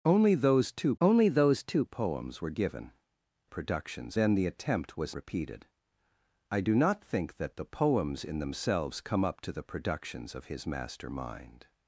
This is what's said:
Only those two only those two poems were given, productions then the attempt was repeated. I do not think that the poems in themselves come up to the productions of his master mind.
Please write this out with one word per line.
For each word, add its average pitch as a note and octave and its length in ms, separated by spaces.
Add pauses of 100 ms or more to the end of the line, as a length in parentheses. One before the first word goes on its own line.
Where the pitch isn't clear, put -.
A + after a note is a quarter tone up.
Only G3+ 320
those C3+ 360
two C#3 280
only G#3+ 300
those C#3+ 340
two - 220
poems C2 580
were E2 80
given, D2 420 (540)
productions - 720
then G#2+ 180
the F#2+ 120
attempt F2 500
was D#2 180
repeated. C#2 520 (840)
I G#2 100
do A2 140
not E3+ 300
think - 320
that D2+ 200
the E2 100
poems F#2+ 580
in D#2 140
themselves D2+ 640
come G2 220
up F2 180
to F2 100
the D2 100
productions D2 720
of C2 120
his C2+ 200
master B1+ 440
mind. A#1+ 560 (220)